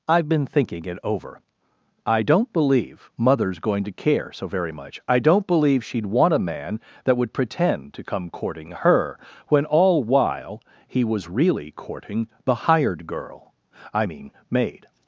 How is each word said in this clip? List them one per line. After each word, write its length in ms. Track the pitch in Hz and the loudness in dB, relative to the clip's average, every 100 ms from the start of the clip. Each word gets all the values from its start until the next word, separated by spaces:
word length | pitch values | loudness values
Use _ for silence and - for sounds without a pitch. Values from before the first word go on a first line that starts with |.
| - | 2
I've 200 | 170 151 | 2 2
been 180 | 156 | 0
thinking 400 | 139 147 131 85 | 2 0 0 -4
it 120 | 87 87 | -8 -6
over. 380 | 107 101 65 - _ _ _ _ _ _ | -4 -4 -6 -18 _ _ _ _ _ _
I 180 | - 113 | 0 0
don't 280 | 110 175 247 | 4 2 2
believe 600 | 170 143 135 95 143 - - | 0 2 2 0 -12 -20 0
Mother's 420 | 120 131 95 87 | 2 4 0 -2
going 240 | 113 101 | -2 -2
to 80 | 101 | -2
care 400 | - 151 127 - | -2 0 0 -2
so 160 | - 92 | -10 -6
very 240 | 92 85 | -4 -4
much. 280 | 76 69 - - | -8 -14 -14 0
I 120 | 127 | 2
don't 260 | 151 196 | 4 4
believe 380 | 202 175 151 135 | 2 2 4 2
she'd 240 | - 120 104 | -2 -6 -2
want 260 | 113 175 | 2 2
a 60 | 147 | 2
man 400 | 90 76 78 107 - - | 0 -4 -6 -8 -10 -6
that 100 | - | 0
would 180 | 123 120 | 0 0
pretend 600 | - 123 - 175 92 69 | -2 -4 0 0 0 -8
to 100 | - | -16
come 260 | - 98 90 | -6 -6 -6
courting 420 | - 101 80 78 | -6 -8 -8 -12
her, 480 | 87 170 143 76 - - - _ | 0 4 4 2 -8 -20 -20 _
when 180 | 147 | 0
all 380 | 151 156 190 170 | 4 2 4 2
while 580 | 110 135 98 69 69 107 _ _ _ | 2 2 2 -4 -10 -14 _ _ _
he 160 | 131 | 0
was 260 | 113 110 87 | 0 -2 -2
really 420 | 98 180 120 76 | 0 0 0 -6
courting 560 | - - 78 - 107 113 _ | -14 -12 -12 -6 -6 -6 _
the 100 | - | -2
hired 500 | 120 - 160 123 82 82 | 0 2 2 2 -2 -6
girl 460 | 82 - - - _ _ - - | -8 -8 -16 -20 _ _ -20 -6
I 120 | 107 | -2
mean 280 | 104 76 69 _ _ | -2 -6 -16 _ _
maid. 360 | 123 113 - _ _ | -2 -2 -6 _ _